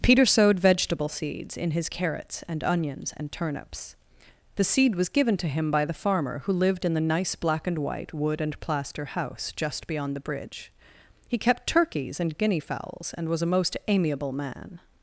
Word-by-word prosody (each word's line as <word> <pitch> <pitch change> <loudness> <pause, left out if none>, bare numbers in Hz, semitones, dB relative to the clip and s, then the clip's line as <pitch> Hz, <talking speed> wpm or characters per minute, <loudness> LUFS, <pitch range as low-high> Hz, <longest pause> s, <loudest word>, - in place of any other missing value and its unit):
Peter 255 +2 +8
sowed 205 -3 +7
vegetable 180 -5 +4
seeds 150 -1 -6
in 175 - -2
his 165 +1 -1
carrots 175 -3 -4
and 160 -2 -5
onions 160 -6 -1
and 150 -1 -7
turnips. 160 -3 -7 0.6
The 200 - +3
seed 255 +2 +4
was 180 0 0
given 250 -7 +3
to 170 - -2
him 155 +1 -1
by 150 0 +3
the 170 - -4
farmer 155 -5 -1
who 200 - +1
lived 185 0 +1
in 170 -2 +2
the 160 - +1
nice 160 +3 +1
black 155 0 -1
and 175 -3 -1
white, 150 +2 -5
wood 155 +1 -1
and 150 -1 -3
plaster 145 -1 -4
house - - -5
just 155 -2 -4
beyond 145 -3 -3
the 140 - -8
bridge. - - -8 0.6
He 240 - -1
kept 245 +2 +2
turkeys 180 - +1
and 160 -3 -2
guinea 210 -7 +2
fowls, 170 +3 -7
and 165 -1 -3
was 165 0 -1
a 170 +1 +1
most 185 -1 +2
amiable 150 -9 +1
man. 140 +5 -8
165 Hz, 190 wpm, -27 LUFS, 150-185 Hz, 0.6 s, Peter